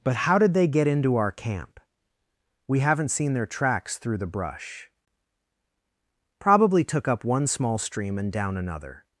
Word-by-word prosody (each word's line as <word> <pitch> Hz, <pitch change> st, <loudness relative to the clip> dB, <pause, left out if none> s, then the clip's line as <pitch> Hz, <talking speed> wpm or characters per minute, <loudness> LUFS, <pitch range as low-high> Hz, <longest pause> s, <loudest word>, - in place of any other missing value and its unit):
"But 130 Hz, -1 st, 0 dB
how 180 Hz, +8 st, +3 dB
did 210 Hz, -3 st, +5 dB
they 185 Hz, -1 st, +4 dB
get 150 Hz, 0 st, +2 dB
into 140 Hz, -3 st, +2 dB
our 105 Hz, -3 st, 0 dB
camp? 100 Hz, -2 st, -9 dB, 0.9 s
We 135 Hz, +1 st, +1 dB
haven't 150 Hz, +1 st, +1 dB
seen 145 Hz, -1 st, 0 dB
their 120 Hz, -4 st, -2 dB
tracks -, -, -2 dB
through 115 Hz, -2 st, -5 dB
the 100 Hz, -1 st, -6 dB
brush." 85 Hz, -, -9 dB, 1.5 s
"Probably 200 Hz, -3 st, +5 dB
took 150 Hz, -2 st, -4 dB
up 120 Hz, -5 st, -1 dB
one 130 Hz, +5 st, 0 dB
small 120 Hz, -4 st, 0 dB
stream 100 Hz, -1 st, -5 dB
and 100 Hz, 0 st, -4 dB
down 100 Hz, -2 st, -4 dB
another." 80 Hz, -8 st, -10 dB
125 Hz, 165 wpm, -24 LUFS, 100-150 Hz, 1.5 s, did